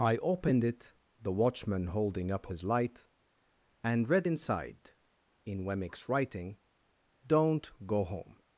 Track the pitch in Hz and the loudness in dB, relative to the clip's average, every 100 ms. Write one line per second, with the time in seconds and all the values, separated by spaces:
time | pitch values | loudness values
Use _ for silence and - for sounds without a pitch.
0 | 113 117 160 180 160 127 117 117 - _ | 4 2 0 0 2 4 2 -2 -16 _
1 | _ _ 104 95 120 - 107 95 90 104 | _ _ -2 2 2 2 -4 -2 -2 -2
2 | 104 92 90 95 - 85 92 120 120 - | -2 -2 -2 -4 -6 -6 0 0 0 -6
3 | - _ _ _ _ _ _ _ 117 117 | -20 _ _ _ _ _ _ _ 0 0
4 | 117 185 175 156 - 95 64 - - _ | 4 2 2 -2 0 -2 -4 -14 -20 _
5 | _ _ _ _ - 95 95 98 90 - | _ _ _ _ -8 -6 -4 -4 -4 -8
6 | - 135 135 95 90 107 _ _ _ _ | -2 -2 -2 -6 -10 -12 _ _ _ _
7 | _ _ - 156 160 156 - - 95 104 | _ _ 2 4 6 2 -2 -16 -2 0
8 | 90 90 - - _ | 0 -6 -10 -20 _